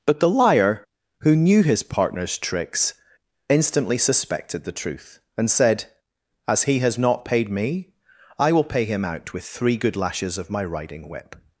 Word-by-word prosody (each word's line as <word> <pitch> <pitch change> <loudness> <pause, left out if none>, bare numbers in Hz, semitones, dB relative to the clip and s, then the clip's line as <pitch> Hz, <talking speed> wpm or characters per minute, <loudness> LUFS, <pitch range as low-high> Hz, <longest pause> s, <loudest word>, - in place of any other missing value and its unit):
But 150 0 +2
the 170 - +4
liar, 110 - +4 0.4
who 155 0 +5
knew 190 +7 +6
his 110 - +2
partner's - - -2
tricks, - - -1 0.6
instantly 145 -4 +2
suspected 130 +2 0
the - - -8
truth, - - -9 0.2
and 115 +1 0
said: - - +3 0.6
'As - - +3
he 140 -2 +1
has 125 -2 0
not 125 0 0
paid 115 -3 0
me, 155 - -4 0.5
I 145 +2 +3
will 165 -2 +4
pay 130 -6 -2
him 105 -3 -3
out 85 -3 -8
with - - -9
three 120 -1 -1
good 115 -1 -1
lashes 95 -1 -4
of 90 -3 -9
my 105 -1 -4
riding 75 -2 -10
whip. - - -14
120 Hz, 170 wpm, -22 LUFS, 100-150 Hz, 0.6 s, knew